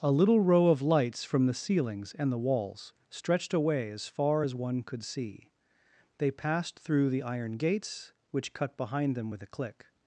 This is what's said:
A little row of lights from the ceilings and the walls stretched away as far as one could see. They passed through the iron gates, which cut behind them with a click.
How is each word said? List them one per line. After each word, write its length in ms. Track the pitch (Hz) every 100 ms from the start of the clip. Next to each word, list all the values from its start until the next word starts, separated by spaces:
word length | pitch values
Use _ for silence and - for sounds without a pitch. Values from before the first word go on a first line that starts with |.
A 60 | 143
little 300 | 139 202 226
row 300 | 180 175 175
of 120 | 143
lights 420 | 143 160 123 -
from 220 | - 139
the 80 | 127
ceilings 600 | 123 - 185 120 101 101 -
and 140 | 139
the 60 | 120
walls 520 | 123 127 101 95 - _ _
stretched 420 | - - 180 -
away 380 | 175 151 147 110
as 160 | 104 -
far 360 | - 147 151
as 140 | 143 123
one 260 | 123 127
could 220 | 113 120
see. 460 | 104 - 113 101 _ _ _ _ _ _ _ _
They 120 | 143
passed 480 | 135 151 165 170 -
through 300 | - 147 139
the 120 | 131
iron 360 | 123 123 113 113
gates, 560 | 160 208 - - - _ _
which 220 | 139 -
cut 240 | - 139 -
behind 380 | 117 139 143 123
them 140 | 110
with 140 | 104
a 60 | 101
click. 380 | - 117 - - _